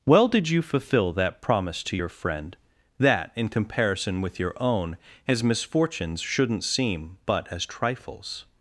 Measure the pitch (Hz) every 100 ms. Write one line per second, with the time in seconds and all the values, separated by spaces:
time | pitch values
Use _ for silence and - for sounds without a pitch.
0 | - 170 240 233 160 165 - 139 - 127
1 | 92 90 92 - - 107 90 - - 95
2 | 85 - 90 76 76 - _ _ _ _
3 | 135 104 80 - 110 113 104 - 107 98
4 | - 92 95 - 90 - 123 110 85 80
5 | - - - 120 117 113 - 160 160 -
6 | 82 85 - - 127 107 - - 123 85
7 | 80 92 - 92 - 87 - - 117 123
8 | - - - - - _